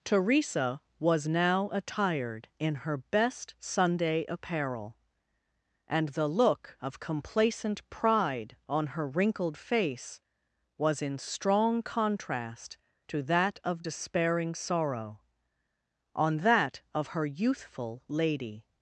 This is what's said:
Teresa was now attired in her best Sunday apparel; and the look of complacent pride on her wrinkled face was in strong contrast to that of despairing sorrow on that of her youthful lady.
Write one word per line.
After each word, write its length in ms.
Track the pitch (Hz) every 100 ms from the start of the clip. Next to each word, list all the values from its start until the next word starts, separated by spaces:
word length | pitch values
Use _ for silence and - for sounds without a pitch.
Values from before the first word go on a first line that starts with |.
Teresa 760 | - 202 185 285 294 156 127 135 _ _
was 280 | 160 165 147
now 420 | 165 175 185 202
attired 760 | 196 - - 196 156 120 110 - _
in 160 | 156
her 220 | 139 156 143
best 580 | - 208 233 - - _
Sunday 680 | - - 180 175 165 160 -
apparel; 720 | 175 - 165 139 120 107 - _ _ _ _ _ _ _ _ _
and 220 | 156 156
the 180 | 151 151
look 500 | 175 240 147 - -
of 200 | 131 -
complacent 880 | - 156 - 220 226 - 214 208 _
pride 640 | - 226 220 165 127 107 - -
on 200 | 147 151
her 180 | 147 143
wrinkled 500 | 143 208 208 175 147
face 600 | - 233 170 120 - - _ _ _ _ _ -
was 240 | 156 147
in 160 | 143 139
strong 640 | - - 196 202 226 233
contrast 960 | - 233 214 208 - 127 117 113 - - _ _ -
to 140 | 151
that 380 | 135 170 190 -
of 200 | - 170
despairing 720 | 170 - - 175 165 170 165
sorrow 680 | 165 - 175 151 120 110 110 _ _ _ _ _ _ _ _ _
on 240 | - 156 156
that 440 | 196 226 139 - _
of 140 | 151 147
her 180 | 170 151
youthful 760 | 143 233 269 - - 117 120 -
lady. 580 | 151 165 147 117 107 _ _